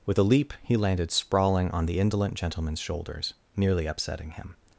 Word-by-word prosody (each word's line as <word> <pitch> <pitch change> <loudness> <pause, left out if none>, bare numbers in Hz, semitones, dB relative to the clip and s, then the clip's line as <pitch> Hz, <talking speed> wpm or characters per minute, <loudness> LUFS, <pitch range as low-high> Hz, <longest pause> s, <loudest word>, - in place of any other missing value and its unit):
With 100 0 +1
a 100 - +7
leap 130 +8 +4
he 120 - +2
landed 95 -6 0
sprawling 95 -2 +3
on 80 -1 -1
the 85 +3 -1
indolent 100 0 +1
gentleman's 80 -2 -4
shoulders, - - -5 0.2
nearly 95 -5 +2
upsetting 80 0 -5
him. 95 -1 -15
95 Hz, 175 wpm, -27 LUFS, 85-100 Hz, 0.2 s, a